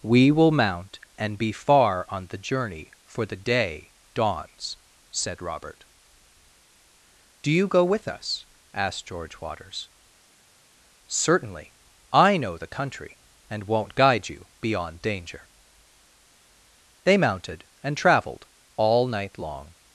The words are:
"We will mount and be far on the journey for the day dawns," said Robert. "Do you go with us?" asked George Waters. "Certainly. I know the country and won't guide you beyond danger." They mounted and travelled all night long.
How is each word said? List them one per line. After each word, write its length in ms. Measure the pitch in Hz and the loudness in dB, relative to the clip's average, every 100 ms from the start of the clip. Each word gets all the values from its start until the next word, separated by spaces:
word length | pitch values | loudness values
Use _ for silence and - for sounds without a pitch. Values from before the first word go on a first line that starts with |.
"We 280 | 107 123 135 | 6 6 8
will 200 | 151 160 | 8 6
mount 480 | 151 107 87 95 - - - | 6 0 -2 -12 -20 -20 -8
and 200 | 107 104 | -8 -4
be 140 | 110 | -6
far 560 | - - 143 113 92 - | -4 4 6 6 2 -4
on 180 | 98 90 | -8 -8
the 100 | 98 | -12
journey 540 | - 131 117 80 80 - | -6 -4 -4 -10 -16 -20
for 200 | _ - | _ -8
the 100 | 107 | -6
day 580 | 101 98 123 98 78 - _ _ | -6 0 0 0 -6 -16 _ _
dawns," 600 | - 107 82 - _ - - _ _ _ | -2 0 -2 -10 _ -14 -14 _ _ _
said 300 | - 101 87 | -8 -8 -8
Robert. 440 | 87 82 76 - - _ _ _ _ _ _ _ _ _ _ _ _ _ _ _ | -8 -8 -12 -18 -20 _ _ _ _ _ _ _ _ _ _ _ _ _ _ _
"Do 100 | 147 | 0
you 160 | 160 196 | 0 2
go 160 | 185 | 2
with 240 | 180 220 - | 2 0 -4
us?" 380 | - - - - _ _ | -10 -8 -8 -10 _ _
asked 320 | 98 98 - - | -4 -4 -4 -12
George 340 | 90 80 - | -12 -12 -12
Waters. 480 | 82 76 90 - - _ _ _ _ _ _ _ _ _ _ _ _ | -12 -12 -14 -16 -16 _ _ _ _ _ _ _ _ _ _ _ _
"Certainly. 680 | - - 180 110 82 - _ _ _ _ | -4 0 0 -2 -14 -16 _ _ _ _
I 260 | 139 185 196 | 4 4 2
know 200 | 113 82 | -4 -8
the 100 | 85 | -10
country 500 | - 139 - 73 - _ _ _ | -8 -8 -10 -18 -20 _ _ _
and 140 | 107 | -12
won't 320 | 98 110 104 - | -2 -2 -2 4
guide 340 | 135 117 - | 4 4 -4
you 180 | - - _ | -16 -18 _
beyond 420 | 113 101 85 82 | -4 -4 -6 -6
danger." 460 | 110 98 85 - - _ _ _ _ _ _ _ _ _ _ _ _ _ _ _ | -6 -6 -10 -20 -20 _ _ _ _ _ _ _ _ _ _ _ _ _ _ _
They 140 | 175 196 | 2 4
mounted 480 | 139 95 - 85 - _ | 4 0 -10 -14 -16 _
and 120 | 139 147 | -8 2
travelled 520 | 180 139 - 62 - _ _ - | 4 4 0 -14 -18 _ _ 0
all 300 | 110 117 127 | 4 4 2
night 320 | 107 98 - | -2 -6 -8
long. 380 | 80 69 76 - _ | -10 -10 -14 -20 _